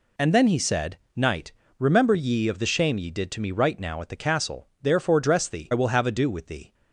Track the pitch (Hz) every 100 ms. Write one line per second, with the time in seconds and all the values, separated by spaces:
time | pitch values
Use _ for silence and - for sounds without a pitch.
0 | _ - 147 214 254 156 - 87 78 -
1 | _ - 131 87 - _ _ _ 131 190
2 | 254 196 131 120 110 95 113 - 160 110
3 | 85 92 92 - 101 92 143 - 90 80
4 | 85 - 151 160 - 67 _ _ 139 170
5 | - 156 135 170 - 85 78 120 123 123
6 | 123 113 139 87 - 76 - _ _